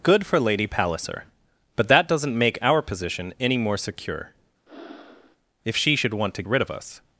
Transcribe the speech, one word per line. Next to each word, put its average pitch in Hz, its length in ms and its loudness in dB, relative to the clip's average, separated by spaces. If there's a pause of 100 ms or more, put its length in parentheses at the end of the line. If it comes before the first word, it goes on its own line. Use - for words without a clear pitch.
'Good 196 220 4
for 175 140 2
Lady 107 260 2
Palliser; - 600 -4 (500)
but 110 120 2
that 170 200 6
doesn't 147 280 0
make 117 280 2
our 147 180 4
position 90 580 -6
any 127 160 0
more 107 220 0
secure, - 560 -8 (1300)
if 113 120 -4
she 151 200 2
should 120 180 0
want 104 220 -2
to 98 120 -8
rid 120 140 0
of 90 100 -2
us?' - 300 -12 (200)